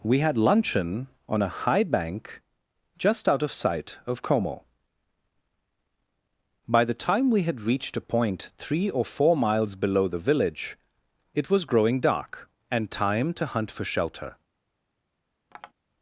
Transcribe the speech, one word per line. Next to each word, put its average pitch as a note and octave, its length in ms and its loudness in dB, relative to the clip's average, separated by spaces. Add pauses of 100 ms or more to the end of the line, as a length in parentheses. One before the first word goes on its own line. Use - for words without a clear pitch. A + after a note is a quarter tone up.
We A#2+ 160 2
had D3+ 180 2
luncheon A2+ 680 2 (220)
on G#2+ 120 2
a G2 60 2
high C3 360 0
bank G2+ 580 -4 (560)
just - 300 0
out C#3+ 160 2
of D3 100 -4
sight - 540 -4
of B2 160 -6
Como. G2+ 400 -2 (2000)
By A#2 180 4
the A#2 80 -2
time A#3+ 380 0
we G#3 120 2
had D3+ 180 -4
reached A#2+ 360 -2
a A2+ 40 -2
point A2 580 -2
three F3+ 320 -2
or B2 140 -2
four D#3+ 320 2
miles A2 400 0
below G2 320 2
the F2 100 -4
village G2 600 -2 (600)
it D3+ 140 -2
was G3 140 2
growing A#2 340 4
dark, A#2 500 -2 (220)
and A2+ 180 -2
time A2 420 0
to E3+ 140 -2
hunt A2 240 -4
for - 140 -8
shelter. D#2+ 540 -4 (1600)